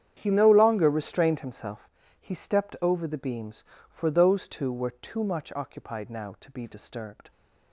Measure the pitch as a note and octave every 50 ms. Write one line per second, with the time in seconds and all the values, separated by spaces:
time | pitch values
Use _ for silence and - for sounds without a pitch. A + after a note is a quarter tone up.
0 | _ _ _ - - G#3 G3 G3+ G#3+ A3 G#3+ G#3 G#3+ A3+ A3+ G#3 E3 D3+ C#3+ D#3
1 | D3 - - F3+ E3 D#3+ D#3+ C#3+ - C3 - - - G#2 G#2+ - - _ _ _
2 | _ _ _ _ _ - F#3 - - - - G3+ G3+ - - - F3 F3 F3+ E3+
3 | E3+ D3+ D3+ C3+ - C3+ A#2+ A#2 A2 G#2+ A2 - - _ - - - _ _ -
4 | - D#3+ D3 E3+ F3 F#3 G3 F#3+ - - - - C#3+ C3 B2 B2 B2 B2 - _
5 | - - - A3+ A3 G3+ F3+ D#3 - - - C#3+ C3+ _ - C#3 _ - A#2 A2
6 | G#2+ A#2+ A#2 A2+ G#2+ G2+ G2 _ - - _ C3 A#2 A2 - G2+ - - - A#2+
7 | A2 G#2 G#2 _ _ - _ _ _ _ _ _ _ _